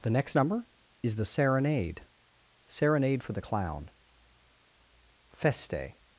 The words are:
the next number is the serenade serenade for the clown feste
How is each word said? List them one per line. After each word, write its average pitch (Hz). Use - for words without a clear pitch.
the -
next 123
number 180
is 113
the 107
serenade 135
serenade 135
for 120
the -
clown 78
feste -